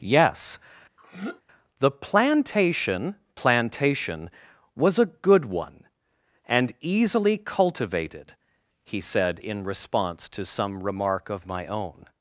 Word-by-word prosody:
Yes, - - +3 1.2
the 135 +1 +5
plantation 205 - +1 0.2
plantation 120 - +1 0.5
was 190 - +3
a 235 - +7
good 190 -2 +4
one 85 -6 -8 0.6
and 125 0 +2
easily 210 +4 +2
cultivated, 165 - -2 0.5
he - - -6
said, 90 -2 -1
in 105 -2 -7
response 100 0 -3
to - - -9
some 100 -1 -4
remark 100 0 -2
of 95 -3 -8
my 90 -1 -6
own. 100 -4 -8
125 Hz, 105 wpm, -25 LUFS, -, 1.2 s, a